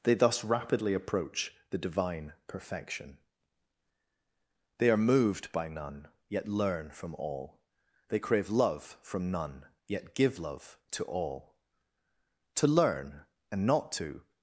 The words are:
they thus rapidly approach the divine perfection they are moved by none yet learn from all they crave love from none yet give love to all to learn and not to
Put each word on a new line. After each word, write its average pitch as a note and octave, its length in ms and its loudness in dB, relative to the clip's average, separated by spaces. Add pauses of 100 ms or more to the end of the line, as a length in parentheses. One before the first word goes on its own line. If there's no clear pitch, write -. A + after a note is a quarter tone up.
they A#2+ 120 6
thus A#2 280 4
rapidly A2 500 0
approach - 600 -2 (160)
the G2 80 -4
divine E2+ 560 -2 (140)
perfection - 720 -10 (1600)
they A#2+ 100 6
are A2 80 6
moved A2+ 540 4
by E2 160 -2
none D2+ 400 -10 (200)
yet G2+ 200 -4
learn G2 420 0
from E2 260 -10
all C#2+ 440 -8 (500)
they G#2+ 80 0
crave G#2 320 2
love G#2 520 0
from F2+ 280 -4
none D2+ 360 -4 (220)
yet - 280 -6
give C3 240 2
love D2+ 400 -10 (120)
to - 120 -6
all D2+ 520 -6 (1000)
to - 120 4
learn D2+ 580 2 (260)
and G2+ 160 0
not C#3+ 260 2
to D#2 300 -8 (200)